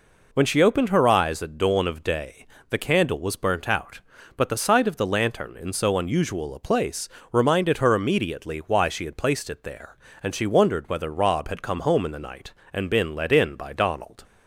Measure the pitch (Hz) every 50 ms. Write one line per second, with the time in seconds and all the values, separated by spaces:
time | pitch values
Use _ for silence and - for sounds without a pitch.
0 | _ _ _ _ _ _ _ 135 139 - - 143 170 220 - 285 262 190 185 185
1 | 131 120 110 95 85 80 82 - 87 80 78 78 95 95 98 98 92 87 82 80
2 | - - 82 78 71 - - - - - - - _ _ - - - - 151 180
3 | 180 123 80 71 80 98 - - - 95 90 85 - - 110 82 - - - -
4 | _ _ - - - - _ - 127 - 117 - - - 214 247 247 208 156 -
5 | 107 92 98 104 113 117 - - 71 58 62 - - 90 95 - - 104 98 92
6 | 87 87 120 175 165 - 104 85 78 73 65 - - - 226 - - 71 - -
7 | - - - - - _ - 120 120 143 160 180 185 165 151 - 135 123 113 101
8 | 95 127 196 196 113 82 76 67 - 80 80 78 78 - 107 104 90 80 - -
9 | 82 76 71 - - 139 147 - - - 73 _ - - - - - - - _
10 | - - - - - 101 98 - 113 101 104 170 208 180 101 80 69 - 87 82
11 | 82 78 76 85 101 101 87 76 73 - 95 85 - - 95 87 - 143 170 143
12 | 92 78 76 71 71 62 64 69 - - _ _ _ - - 98 98 90 110 113
13 | 92 80 78 76 80 85 143 151 113 76 71 62 69 71 71 - 104 95 80 67
14 | 60 - - - - _ _ _ _